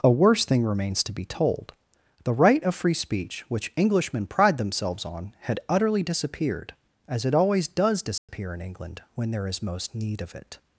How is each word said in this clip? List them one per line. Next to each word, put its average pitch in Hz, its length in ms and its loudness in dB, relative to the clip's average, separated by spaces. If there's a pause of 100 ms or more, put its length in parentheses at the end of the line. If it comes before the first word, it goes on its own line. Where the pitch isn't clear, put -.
A 135 60 8
worse 190 360 6
thing 120 200 4
remains 98 380 -2
to - 80 -4
be 98 140 -6
told. - 480 -2 (500)
The 123 100 -2
right 185 300 6
of 180 100 0
free 170 220 0
speech - 540 -6
which 113 280 -4
Englishmen 180 480 2
pride 196 320 2
themselves 98 480 -4
on 85 360 -10
had - 180 -2 (100)
utterly 208 320 2
disappeared, 151 720 -4 (320)
as 123 200 -4
it 131 80 2
always 190 340 4
does 208 340 0
disappear 98 520 -8
in 85 80 -8
England 90 400 -12 (120)
when 117 160 -2
there 101 180 -2
is 92 140 -6
most 90 320 -6
need 107 280 -4
of 85 120 -10
it. - 260 -16 (180)